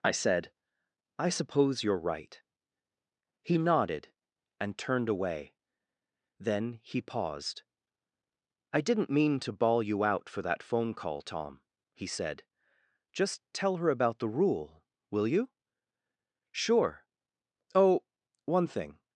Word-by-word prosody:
I - - +5
said, - - +1 0.7
"I 175 - +2
suppose 140 -7 +2
you're 100 -3 +2
right." 80 -2 -6 1.0
He 170 +1 +3
nodded, 165 0 +2 0.5
and 100 0 -4
turned 125 -3 -1
away. 90 -8 -2 0.8
Then 115 +2 -2
he 125 +2 -4
paused. 80 - -5 1.1
"I 150 - +4
didn't 215 -4 +1
mean 145 -1 +4
to 120 - -4
bawl 115 +3 +4
you 105 -1 0
out 105 -2 +1
for - - -6
that - - -2
phone 115 -2 -1
call, 75 -5 -6
Tom," 75 -4 -9 0.3
he - - -9
said. - - -5 0.7
"Just 195 +1 -1
tell 195 -1 +1
her 170 -1 +2
about 120 -3 +2
the 115 -2 -2
rule, 120 - 0 0.3
will 105 +1 +1
you?" 240 - +1 1.0
"Sure. 230 0 +2 0.7
Oh, 190 -1 +7 0.4
one 175 +4 +3
thing." 75 - -7
115 Hz, 125 wpm, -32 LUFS, 100-160 Hz, 1.1 s, Oh